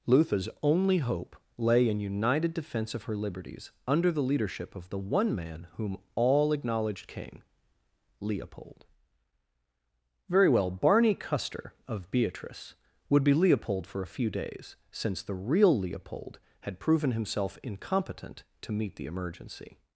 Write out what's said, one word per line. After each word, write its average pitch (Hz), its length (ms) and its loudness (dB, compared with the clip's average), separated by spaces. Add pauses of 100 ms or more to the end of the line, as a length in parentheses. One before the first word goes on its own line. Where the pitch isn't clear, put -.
Lutha's 117 420 4 (140)
only 185 340 4
hope 113 380 -2 (240)
lay 120 280 4
in 107 120 0
united 117 560 0
defense 120 400 -4
of 113 80 -8
her 110 120 -4
liberties 92 560 -8 (160)
under 170 240 2
the 156 120 0
leadership 127 520 -2
of 90 140 -10
the 101 80 -4
one 135 380 0
man 82 400 -6
whom 98 260 -4 (140)
all 143 380 2
acknowledged 113 520 -2
king, - 380 -12 (760)
Leopold. - 680 -8 (1400)
Very 180 220 6
well, 98 220 4
Barney 202 420 4
Custer, - 600 -6 (120)
of 101 220 -6
Beatrice, - 640 -2 (360)
would 143 140 6
be 139 120 6
Leopold 131 500 2
for - 160 -6
a 92 60 -6
few 117 240 -4
days, - 440 -8 (140)
since - 320 -6
the 98 140 -6
real 143 420 6
Leopold - 640 -6 (220)
had 95 180 -8
proven 151 320 2
himself 107 500 -2
incompetent - 840 -6 (180)
to - 100 -8
meet 107 240 -4
the 67 100 -8
emergency. 87 720 -8 (180)